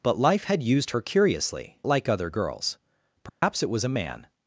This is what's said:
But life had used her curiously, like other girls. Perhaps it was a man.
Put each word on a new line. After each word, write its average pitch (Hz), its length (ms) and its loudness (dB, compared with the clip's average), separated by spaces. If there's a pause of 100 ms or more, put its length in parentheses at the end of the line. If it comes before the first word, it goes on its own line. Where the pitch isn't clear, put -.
But 107 160 2
life 165 260 2
had 190 180 0
used 131 280 2
her 117 120 -2
curiously, 101 840 0
like 139 220 2
other 90 200 0
girls. 82 500 -4 (440)
Perhaps - 400 -4
it 123 60 -2
was 110 160 0
a 127 40 -2
man. 82 380 -6 (200)